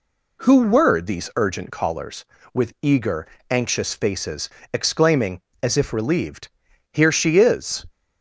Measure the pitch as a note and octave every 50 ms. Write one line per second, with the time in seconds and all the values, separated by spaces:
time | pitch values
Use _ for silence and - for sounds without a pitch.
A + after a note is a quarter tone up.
0 | _ _ _ _ _ _ _ _ - A#3+ C#4 C4 A#3+ G#3 G#3 C#4 E4 C#4 - E2
1 | F2 F#2+ G2+ E2+ - - _ C3 G#2+ G2 F2 - F2+ - - - G2+ E2 E2 D2+
2 | C#2+ - - - - _ _ _ _ - _ B2 A#2+ A#2 - _ - C#3+ C#3+ C3
3 | G#2 A2 F2 D#2 D2+ - - _ _ _ B2+ B2 A#2+ - - - G2 - - _
4 | - G#2 G2 - - - D#2 D2 - - - - - _ - - - - - -
5 | D#3+ D#3+ D#3+ C#3 A2+ F#2 F#2 F2 _ _ _ _ - B2+ - D3 C3+ - - A2
6 | A2 C3+ E3+ E3+ G2+ D2+ D2 - - - _ _ _ _ _ _ _ _ _ D3+
7 | D#3 D#3+ D#3 - - D#3+ D#3 F3+ A#3 A#3+ G2+ C2+ - - - - - - _ _
8 | _ _ _ _